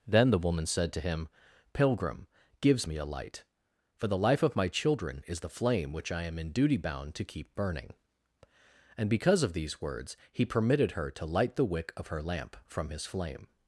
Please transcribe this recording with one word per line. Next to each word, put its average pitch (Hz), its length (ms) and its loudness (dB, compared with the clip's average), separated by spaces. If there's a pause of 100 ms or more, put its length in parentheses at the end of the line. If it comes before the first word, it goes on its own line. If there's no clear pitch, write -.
Then 120 240 6
the 95 80 4
woman 85 260 0
said 85 280 0
to 78 80 -4
him: 80 280 -2 (440)
"Pilgrim, 92 540 0 (320)
gives 135 280 4
me 78 120 -4
a 73 80 -4
light, 69 380 -8 (540)
for 113 100 -2
the 98 100 2
life 113 260 4
of 147 120 2
my 95 140 2
children 85 580 -2
is 87 140 -6
the 87 80 -8
flame 101 440 0
which 80 180 -6
I 85 120 -4
am 82 160 -6
in 80 140 -6
duty 139 240 4
bound 73 380 -6
to 95 100 -4
keep - 300 -10
burning!" 90 380 -4 (1040)
And 107 140 0
because 165 320 4
of 95 100 0
these 78 280 -4
words 67 340 -6 (160)
he 123 140 2
permitted 117 480 2
her 71 180 -4
to - 140 -8
light 95 320 0
the 139 80 2
wick 82 320 -4
of - 100 -8
her 78 160 -6
lamp 82 320 -6 (100)
from 78 260 -6
his 76 140 -8
flame. 85 440 -6 (200)